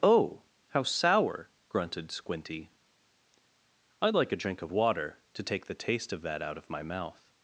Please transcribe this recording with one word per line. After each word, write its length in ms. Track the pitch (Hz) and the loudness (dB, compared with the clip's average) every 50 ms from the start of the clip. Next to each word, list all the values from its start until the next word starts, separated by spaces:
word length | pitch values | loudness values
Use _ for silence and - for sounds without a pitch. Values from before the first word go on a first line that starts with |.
| - | 8
"Oh! 380 | 196 226 220 113 78 - - _ _ _ _ _ _ | 8 8 8 6 2 -4 -12 _ _ _ _ _ _
How 140 | - 143 | -2 -2
sour!" 680 | 127 - - - - 170 190 220 170 101 85 85 82 _ _ _ _ _ | 0 0 -2 2 4 4 6 6 4 2 -2 -6 -12 _ _ _ _ _
grunted 420 | - 101 87 85 - 87 82 78 | 0 0 0 0 -6 -8 -8 -8
Squinty. 580 | - - _ - 87 80 78 - 82 78 80 - _ _ _ _ _ _ _ _ _ _ _ _ _ _ _ _ _ _ _ _ _ _ _ _ _ _ | -12 -12 _ -6 -6 -6 -4 -8 -10 -10 -10 -14 _ _ _ _ _ _ _ _ _ _ _ _ _ _ _ _ _ _ _ _ _ _ _ _ _ _
"I'd 160 | 196 214 220 | 0 2 4
like 180 | 180 165 - | 2 2 2
a 40 | - | -2
drink 240 | 87 - 98 90 - | -2 -2 -4 -4 -4
of 100 | 85 80 | -8 -4
water 480 | 87 104 113 117 101 85 76 76 - _ _ _ _ | 0 2 2 2 2 0 -4 -6 -8 _ _ _ _
to 80 | - | -10
take 240 | 101 - 107 90 - | -6 -4 -4 -4 -4
the 80 | - 92 | -8 -10
taste 380 | - - - 120 117 - - | -6 -2 -2 -2 -2 -4 -8
of 100 | 98 82 | -10 -8
that 200 | 80 82 76 76 | -6 -6 -6 -6
out 140 | 78 76 76 | -6 -8 -8
of 120 | 78 - _ | -10 -10 _
my 140 | 80 76 | -10 -8
mouth." 500 | 78 80 90 92 87 82 - - _ _ _ _ | -8 -8 -6 -6 -8 -8 -12 -16 _ _ _ _